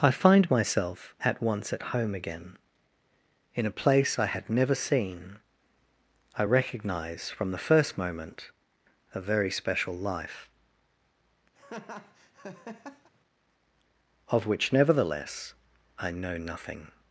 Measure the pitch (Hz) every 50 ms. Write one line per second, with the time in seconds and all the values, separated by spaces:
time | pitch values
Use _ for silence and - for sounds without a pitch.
0 | - 135 - - - 185 190 196 185 - 135 117 107 - - 107 92 90 92 -
1 | - - - _ - 120 104 - 113 113 107 104 101 - 117 110 - - - 123
2 | 113 107 98 92 90 87 82 85 87 90 - - _ _ _ _ _ _ _ _
3 | _ _ _ _ _ _ _ _ _ _ _ 123 110 107 101 - - 143 135 139
4 | 135 - - - 110 101 - 95 95 - 113 120 131 131 139 - - - 143 127
5 | 104 92 90 85 87 92 101 - _ _ _ _ _ _ _ _ _ _ _ _
6 | _ _ _ _ _ _ _ - 107 104 120 131 127 - - 113 107 101 92 85
7 | 80 82 85 85 - - - - 101 95 92 87 - - 156 160 147 - - -
8 | 92 90 85 82 80 82 - - - - _ _ _ _ _ _ _ _ _ _
9 | _ _ - 101 90 98 107 107 101 92 - - - - 90 - - - 90 90
10 | 98 101 92 82 76 - - - - _ _ _ _ _ _ _ _ _ _ _
11 | _ _ _ _ _ _ _ _ _ _ _ _ 554 571 - 220 - - - -
12 | - _ _ _ _ _ _ - - 196 - - - 233 226 - _ 277 277 _
13 | _ _ _ _ _ _ _ _ _ _ _ _ _ _ _ _ _ _ _ _
14 | _ _ _ _ _ - - 117 101 107 101 90 - - 131 135 143 147 160 139
15 | 104 82 76 71 - - - - - - - _ _ _ _ _ _ _ _ -
16 | 98 90 87 87 90 90 87 85 82 82 82 - - - 78 80 78 78 _ _
17 | _ _